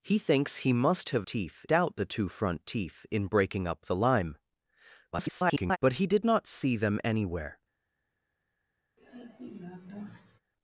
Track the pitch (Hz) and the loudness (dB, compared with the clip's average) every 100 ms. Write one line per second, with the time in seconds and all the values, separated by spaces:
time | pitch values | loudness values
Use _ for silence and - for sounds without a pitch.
0 | - 208 - 139 139 - 131 120 139 185 | 0 0 4 2 2 0 2 4 2 2
1 | - 123 92 117 82 - - 160 175 - | 0 -2 -2 -4 -6 -10 0 2 2 -2
2 | 98 - 92 - 98 80 - 120 85 - | -4 -2 -4 -2 -2 -2 -4 -6 -6 -10
3 | - 107 98 104 95 98 87 82 - 92 | -6 -4 2 2 2 0 -4 -6 -2 2
4 | 120 120 82 76 _ _ _ _ - - | 4 4 0 -8 _ _ _ _ -20 -20
5 | _ 165 151 - 180 147 90 92 131 127 | _ -4 -4 0 2 2 0 2 2 2
6 | 185 202 226 220 - - 139 113 104 104 | 2 2 4 0 0 -2 0 2 0 0
7 | 117 110 98 82 73 - _ _ _ _ | 0 0 0 -4 -8 -14 _ _ _ _
8 | _ _ _ _ _ _ _ _ _ _ | _ _ _ _ _ _ _ _ _ _
9 | _ 247 233 - 247 202 175 180 185 208 | _ -20 -20 -16 -16 -14 -16 -16 -16 -14
10 | 208 - _ _ _ _ | -14 -16 _ _ _ _